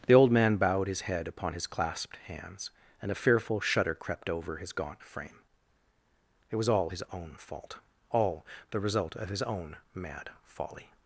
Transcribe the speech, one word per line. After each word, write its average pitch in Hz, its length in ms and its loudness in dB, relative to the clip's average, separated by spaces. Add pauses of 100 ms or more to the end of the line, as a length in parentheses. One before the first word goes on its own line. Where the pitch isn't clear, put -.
The 123 60 8
old 127 180 10
man 113 260 6
bowed 95 300 2
his 95 140 -4
head 85 260 -4
upon 82 260 -6
his 85 140 -8
clasped - 580 -6
hands, 85 460 -12 (300)
and 101 100 -4
a 98 40 -2
fearful 113 440 2
shudder 87 360 0
crept - 340 -8
over 82 280 -4
his - 160 -12
gaunt 76 300 -8
frame. - 400 -14 (1080)
It - 40 -4
was 110 140 2
all 95 200 4
his 87 160 -8 (100)
own 85 260 -10
fault - 380 -12 (340)
all 101 360 0 (240)
the 107 100 -2
result 101 360 0
of 98 120 -8
his 101 140 -4
own 85 340 -6 (180)
mad 85 360 -10 (140)
folly. - 460 -10 (160)